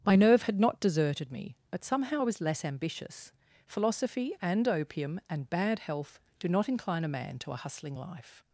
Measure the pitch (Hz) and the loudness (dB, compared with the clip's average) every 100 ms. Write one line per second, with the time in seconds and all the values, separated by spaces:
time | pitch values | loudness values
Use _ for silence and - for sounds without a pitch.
0 | - 196 214 240 - 196 226 - 202 156 | 8 8 10 8 4 2 2 4 0 2
1 | 147 143 135 131 - - _ 180 - 262 | 2 0 -6 -8 -10 -14 _ -10 -2 -2
2 | 269 294 240 208 156 156 156 135 160 - | 0 0 0 0 -2 -2 -4 -4 -6 -6
3 | - - - _ _ _ _ - 214 - | -12 -14 -20 _ _ _ _ -2 0 0
4 | 254 - 254 392 175 202 240 170 151 - | -4 -4 -6 -4 -2 0 2 0 -2 -4
5 | 143 175 - 151 131 170 202 220 - 147 | -6 -6 -6 -8 -4 -2 0 -2 -4 -6
6 | 147 - _ _ 175 185 214 254 - 170 | -8 -16 _ _ 0 0 0 -4 -4 -4
7 | 160 135 - 127 - 131 139 - 151 131 | -2 -4 -8 -10 -10 -8 -10 -12 -12 -10
8 | 180 170 - - _ | -10 -14 -18 -20 _